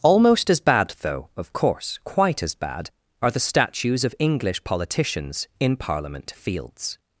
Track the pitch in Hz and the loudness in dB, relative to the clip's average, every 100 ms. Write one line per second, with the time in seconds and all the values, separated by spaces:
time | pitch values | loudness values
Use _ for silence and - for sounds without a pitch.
0 | 156 196 233 233 - 165 - 120 95 - | 6 8 6 4 2 2 4 2 0 -4
1 | 78 69 - - 85 - 139 - - - | -6 -6 -10 -12 -8 0 0 0 -8 -12
2 | - - 190 151 82 - 76 67 - _ | -6 0 0 0 -6 -6 -8 -8 -12 _
3 | _ _ 120 - - - 120 - 120 127 | _ _ -2 0 0 2 0 -2 -2 0
4 | 123 - 156 147 98 90 - 90 87 - | -2 0 0 0 -2 -4 -4 -4 -2 -2
5 | 147 - 71 71 - _ 131 131 - 76 | -2 -4 -6 -8 -10 _ 0 0 -4 -4
6 | 73 69 - - - 90 58 _ - - | -6 -12 -14 -10 -6 -6 -8 _ -12 -12
7 | _ _ | _ _